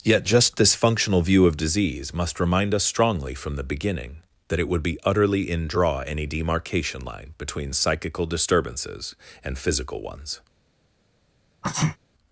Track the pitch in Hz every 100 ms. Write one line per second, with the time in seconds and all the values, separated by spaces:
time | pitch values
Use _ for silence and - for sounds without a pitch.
0 | 110 107 87 120 - - 139 - 117 113
1 | - 92 85 95 90 76 82 104 92 69
2 | 69 85 85 - 87 92 101 101 - -
3 | 113 90 67 65 76 71 67 71 101 82
4 | 62 73 _ _ _ 82 76 85 82 76
5 | 95 101 104 98 - 85 82 104 85 69
6 | 69 76 73 78 80 82 - 92 76 67
7 | 62 50 71 - - - 69 65 - 78
8 | 87 85 85 82 - 87 69 60 - 52
9 | - - - - - 67 87 - - 52
10 | 50 50 - - _ _ _ _ _ _
11 | _ _ _ _ _ _ - - 156 -
12 | _ _ _